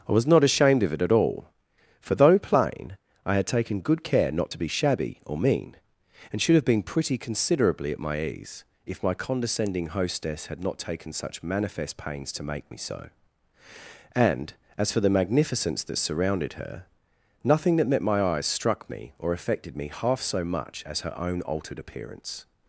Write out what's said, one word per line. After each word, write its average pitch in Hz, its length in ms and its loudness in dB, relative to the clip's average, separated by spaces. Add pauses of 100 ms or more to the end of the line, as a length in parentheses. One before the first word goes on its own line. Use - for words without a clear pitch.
I - 40 -2
was 113 160 4
not 156 160 8
ashamed 139 400 6
of 78 100 0
it 76 100 -4
at 90 80 0
all; 73 400 2 (480)
for, - 160 -2
though 165 240 8
plain, - 580 0 (260)
I 95 120 0
had 98 100 2
taken 110 400 -2
good 156 180 2
care 85 280 2
not 80 200 -2
to 80 60 -12
be 82 100 -2
shabby 87 580 0
or 73 100 -4
mean, 82 400 0 (560)
and 110 100 -4
should 165 140 6
have 147 80 6
been 110 200 4
pretty 143 340 -2
considerably 101 760 0
at - 80 -6
my 76 180 -4
ease, 76 460 -8 (220)
if - 180 -8
my 92 100 2
condescending 107 760 -2
hostess 85 580 -4
had 82 180 -10
not 95 140 -4
taken 82 340 -8
such - 320 -10
manifest 92 540 -4
pains 71 340 -8
to - 120 -10
make 73 280 -8
me 57 60 -14
so; - 320 -10 (1040)
and, 80 380 2 (240)
as 107 120 0
for 110 120 0
the 98 80 6
magnificence 98 760 2
that - 140 -6
surrounded 85 560 -2
her, - 320 -12 (580)
nothing 160 320 4
that 143 120 2
met 135 140 2
my 101 200 2
eyes 82 240 0
struck - 440 -2
me 55 300 -10
or 85 140 -2
affected 87 420 -6
me 73 180 -8
half 127 280 -2
so 87 240 -4
much 85 400 -6
as 76 160 -8
her 80 160 -6
own 87 240 -4
altered - 380 -8
appearance. - 680 -12 (240)